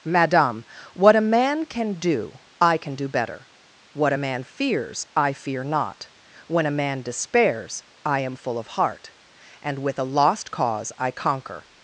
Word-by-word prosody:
"Madame, 165 -9 +4 0.3
what 210 +4 +8
a 220 - +6
man 255 +8 +3
can 230 -7 -4
do, 170 -3 -2 0.2
I 170 -1 +6
can 145 -3 -9
do 140 0 -5
better. 135 - -4 0.4
What 145 -1 +2
a - - +1
man 135 -2 -3
fears, 275 - -3
I 140 -1 +3
fear 135 -2 -6
not. 150 +1 -3 0.4
When 165 -1 +1
a 145 - 0
man 140 -2 -2
despairs, 125 - 0 0.2
I 140 -2 +2
am 130 -1 -5
full 120 -2 -6
of 115 - -8
heart - - -2 0.5
And 145 -2 -5
with 140 0 -3
a 135 - -1
lost 145 +9 +2
cause 110 -3 -2
I 130 0 -2
conquer." 135 0 -4
145 Hz, 165 wpm, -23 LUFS, 135-175 Hz, 0.5 s, what